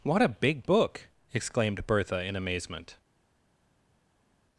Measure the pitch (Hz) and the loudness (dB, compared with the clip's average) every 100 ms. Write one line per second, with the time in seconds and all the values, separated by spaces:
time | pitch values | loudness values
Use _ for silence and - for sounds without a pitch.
0 | 139 185 233 113 127 151 - 202 180 - | 0 2 2 2 0 0 2 2 2 -2
1 | - _ _ - - - 107 98 - 107 | -20 _ _ -6 -2 0 0 -2 0 0
2 | 95 92 92 98 92 90 - 82 85 - | 2 -4 -4 -4 -4 -4 -6 -12 -14 -20
3 | _ _ _ _ _ _ _ _ _ _ | _ _ _ _ _ _ _ _ _ _
4 | _ _ _ _ _ | _ _ _ _ _